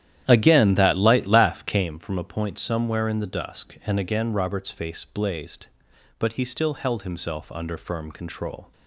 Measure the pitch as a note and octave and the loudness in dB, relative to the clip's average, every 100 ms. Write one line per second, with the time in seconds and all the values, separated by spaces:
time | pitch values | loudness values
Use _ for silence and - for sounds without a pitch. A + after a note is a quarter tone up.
0 | _ _ - A#2+ D3 D#3 G#2 G2 F#2+ E2 | _ _ 4 6 8 6 6 6 4 6
1 | G#2 B2 G2 A2 G2 - - G2+ F2+ D#2 | 4 4 4 4 4 0 -4 -2 -2 -8
2 | - F#2+ F2+ - G#2 F#2+ - A#2 A#2 A2 | -6 -6 -4 -6 -4 -4 -4 -2 0 -2
3 | A2 G#2+ G2+ F2+ - - - - - G2+ | -2 -2 -4 -6 -8 -10 -12 -8 -2 -2
4 | F2+ A2 A#2 G#2 F#2 F#2+ - - E2 E2 | 0 -2 -2 -2 -2 -4 -8 -8 -8 -8
5 | - - G#2 E2 D2 - - _ _ _ | -10 -4 -4 -4 -10 -16 -20 _ _ _
6 | _ _ A2+ - B2+ - D#3 C#3 C3 A#2 | _ _ -4 -2 -4 -2 -4 -4 -4 -4
7 | F#2+ F2 - D#2 - E2 E2 E2 - E2+ | -6 -6 -6 -8 -10 -10 -8 -8 -6 -8
8 | D#2 - E2+ - E2 - - _ | -8 -10 -12 -8 -8 -10 -18 _